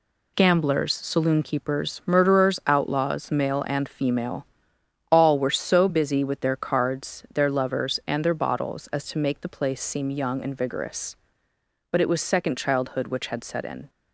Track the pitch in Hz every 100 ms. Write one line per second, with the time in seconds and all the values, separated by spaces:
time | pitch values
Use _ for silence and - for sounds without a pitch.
0 | _ _ _ - 185 170 151 139 151 -
1 | - 165 160 156 151 147 - 147 151 -
2 | - 180 185 190 190 185 - 143 - 139
3 | 139 147 - 147 139 139 - 139 139 -
4 | 131 123 120 90 - _ _ _ _ _
5 | _ 165 160 143 135 - - 180 185 160
6 | 147 139 139 139 131 131 - 131 123 135
7 | - - - - 143 139 131 131 131 -
8 | - 147 160 160 131 123 120 - - 143
9 | - 156 147 147 - - 135 131 - 147
10 | 139 143 131 131 135 131 127 - 67 -
11 | - - _ _ _ _ _ _ _ 175
12 | 175 165 - 185 170 127 - 131 127 -
13 | 120 127 - 120 - - - - 143 _
14 | _